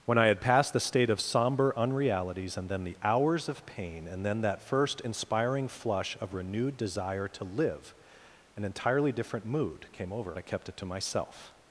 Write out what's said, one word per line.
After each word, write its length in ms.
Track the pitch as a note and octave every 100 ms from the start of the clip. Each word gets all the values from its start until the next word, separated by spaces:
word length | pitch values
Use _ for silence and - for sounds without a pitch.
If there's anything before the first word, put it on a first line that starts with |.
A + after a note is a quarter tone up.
When 120 | - A#2
I 100 | A2
had 140 | G2+
passed 320 | B2 B2+ C#3+
the 60 | A2+
state 320 | - B2+ A#2+
of 100 | G#2
somber 520 | - B2 A#2+ C3+ C3+ A#2
unrealities 800 | A#2+ C3+ C3+ F#2+ F2+ F2+ F#2+ -
and 120 | F#2
then 140 | F#2+
the 140 | F2+ F2
hours 440 | G#2+ A#2+ D3 E3 -
of 180 | - -
pain 400 | - F2+ E2 E2
and 180 | F#2
then 160 | G2+ A2
that 200 | A2 -
first 400 | - C3+ C#3 -
inspiring 680 | A#2+ G#2 - A2 A#2+ C#3 B2+
flush 500 | - A#2 G2 F#2+ -
of 140 | G2+
renewed 420 | F#2+ F2+ G#2 C3
desire 520 | C3+ A2 G2 F#2 G2 G2
to 140 | -
live, 500 | F#2+ G#2 D3+ D2 - - - - - - _
an 100 | -
entirely 460 | G2+ - A#2+ C3+ D3
different 340 | A#2+ A2+ A2+
mood 460 | G2 D3+ G#2 D2 -
came 200 | - F#2
over 240 | G#2+ F#2+ E2+
I 40 |
kept 260 | - G2 -
it 80 | -
to 80 | F#2
myself. 680 | F#2+ - G2+ - - - - _